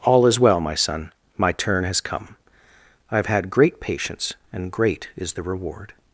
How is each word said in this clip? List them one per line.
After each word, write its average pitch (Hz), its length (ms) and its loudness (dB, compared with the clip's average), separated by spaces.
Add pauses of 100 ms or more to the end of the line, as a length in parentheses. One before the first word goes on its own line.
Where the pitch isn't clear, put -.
"All 123 220 6
is 117 140 4
well, 107 200 6
my 78 160 -4
son. 80 360 -4 (260)
My 90 140 2
turn 92 320 -2
has 92 180 -2
come. - 340 -10 (760)
I 113 60 0
have 104 100 0
had 98 220 -2
great 143 300 2
patience, - 540 -6 (180)
and 92 200 -8
great 110 440 -2
is - 180 -8
the 90 120 -12
reward." 92 500 -8 (200)